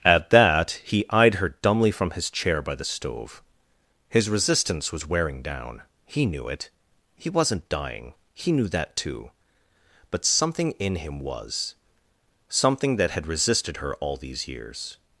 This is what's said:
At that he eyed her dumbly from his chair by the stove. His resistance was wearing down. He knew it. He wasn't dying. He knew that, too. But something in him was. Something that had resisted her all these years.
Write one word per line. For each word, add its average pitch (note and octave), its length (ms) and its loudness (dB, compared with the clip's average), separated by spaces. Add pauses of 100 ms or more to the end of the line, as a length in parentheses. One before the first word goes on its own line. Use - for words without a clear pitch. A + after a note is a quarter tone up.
At E2+ 280 6
that E2+ 520 6
he G#2 260 0
eyed A2+ 260 6
her F#2 140 -2 (120)
dumbly G#2+ 300 4
from F2+ 200 -2
his - 180 -6
chair D#2+ 320 -2
by C#2+ 140 -6
the - 100 -10
stove. - 580 -8 (640)
His G#2+ 200 2
resistance G#2 640 0
was D#2 160 -8
wearing D#2 340 -2
down. B1 420 -10 (220)
He D3 200 -2
knew C#2+ 220 -4
it. - 220 -8 (480)
He - 120 -8
wasn't D#3 400 0
dying. B1 440 -6 (200)
He - 180 -2
knew C3 180 2
that, - 260 -2
too. A#1+ 340 -6 (800)
But - 160 -6
something D#3+ 480 0
in G2 220 -2
him D#2 240 -6
was. A#1+ 560 -8 (760)
Something C3+ 480 2
that F#2 140 2
had D2+ 160 -4
resisted E2 500 0
her C#2+ 180 -6
all C#2+ 220 -4
these C2 300 -10
years. A1+ 500 -12 (220)